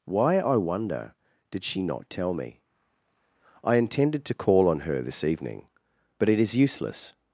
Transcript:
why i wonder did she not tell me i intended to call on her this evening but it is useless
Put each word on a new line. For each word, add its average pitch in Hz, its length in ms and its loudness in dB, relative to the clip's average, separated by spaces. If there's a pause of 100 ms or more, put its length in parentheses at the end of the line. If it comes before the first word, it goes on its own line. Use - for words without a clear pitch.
why 120 320 2
i 139 200 0
wonder 85 560 -4 (380)
did 95 120 -8
she - 180 -4
not 71 280 -6
tell 90 240 -4
me 62 280 -10 (1000)
i 120 120 2
intended 139 500 2
to - 80 -4
call 95 360 4
on 78 120 0
her 71 220 -4
this 62 220 -6
evening 71 440 -4 (500)
but 107 120 2
it 107 100 4
is 107 160 2
useless - 580 -2 (200)